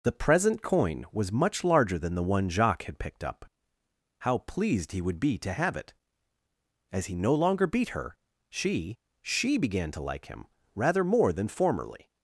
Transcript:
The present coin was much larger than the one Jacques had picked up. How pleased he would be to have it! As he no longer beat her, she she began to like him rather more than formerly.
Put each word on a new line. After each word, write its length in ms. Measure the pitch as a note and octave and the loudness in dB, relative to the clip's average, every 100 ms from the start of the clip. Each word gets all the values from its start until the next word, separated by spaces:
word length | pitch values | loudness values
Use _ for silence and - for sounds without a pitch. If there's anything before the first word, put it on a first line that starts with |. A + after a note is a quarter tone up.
The 80 | D#3+ | -2
present 520 | - - E3 G#3 A3 | -2 4 4 4 0
coin 420 | - F#3 E2+ C2+ B1+ | 0 2 2 -2 -6
was 180 | G#2 F#2+ | -4 -2
much 320 | A2+ F#3 - | 2 0 0
larger 360 | F3+ E3 A2 F2 | 4 4 4 0
than 160 | E2+ | -2
the 80 | F2 | 0
one 260 | F2 G2 F#2+ | 2 2 2
Jacques 340 | F2 A2+ F#2 | 2 2 2
had 140 | - - | -6 -8
picked 260 | D#2+ _ | -10 _
up. 220 | C#2+ - - _ _ _ _ _ _ _ | -10 -10 -20 _ _ _ _ _ _ _
How 180 | B2+ B2 | -2 -2
pleased 540 | - - G#3+ A2 D#2+ | -2 -2 0 0 -2
he 80 | F#2 | -4
would 180 | F2 E2 | -2 0
be 180 | C#3+ A2 | -2 0
to 160 | G2 | -4
have 240 | F#2 F3 - | -2 -4 -4
it! 160 | - _ _ _ _ _ _ _ _ _ _ | -12 _ _ _ _ _ _ _ _ _ _
As 160 | F#2+ F2+ | -6 -4
he 80 | |
no 200 | F2 G#2 | -2 2
longer 320 | D3+ F3 G3 F#3 | 2 2 2 0
beat 240 | A#3 B3 | 0 -2
her, 260 | D2+ - - _ _ _ | -6 -10 -16 _ _ _
she 480 | - F#3+ D#3 E2 A2+ _ _ | -6 -2 -2 -4 -10 _ _
she 360 | - - B3 C#4+ | -6 -2 0 0
began 340 | C3 F#2 D#2+ | 0 -2 -4
to 80 | D2 | -6
like 260 | C#2 C#2 - | -6 -8 -10
him 200 | G#1+ - _ _ | -16 -16 _ _
rather 300 | G2 C3 F#3 | 0 0 2
more 300 | F3+ A#3 B2+ | 2 4 2
than 140 | E2+ G#2+ | 2 -4
formerly. 600 | - F3+ F#2+ A1+ - - _ | 0 0 0 -6 -12 -20 _